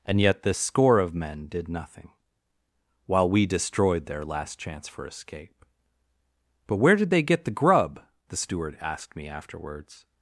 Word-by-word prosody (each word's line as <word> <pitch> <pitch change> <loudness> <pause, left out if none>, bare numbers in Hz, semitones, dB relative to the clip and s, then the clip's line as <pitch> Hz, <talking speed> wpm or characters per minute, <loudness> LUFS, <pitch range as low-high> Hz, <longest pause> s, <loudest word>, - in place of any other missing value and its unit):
And 100 0 0
yet 100 -1 +3
this - - -1
score 135 -4 +4
of 90 -3 -2
men 75 -3 -9
did 85 +2 -8
nothing 85 -2 -12 0.9
while 95 -1 +2
we 100 +2 +3
destroyed 90 -2 -1
their 75 +1 -9
last 75 -1 -8
chance - - -11
for - - -13
escape. - - -16 1.0
"But 105 - -2
where 190 - +7
did 210 -1 -1
they 175 -5 +4
get 165 +2 +1
the 120 - -4
grub?" - - +3 0.3
the - - -13
steward 80 -5 -5
asked - - -9
me 75 -1 -12
afterwards. 75 0 -14
90 Hz, 165 wpm, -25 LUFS, 75-100 Hz, 1.0 s, where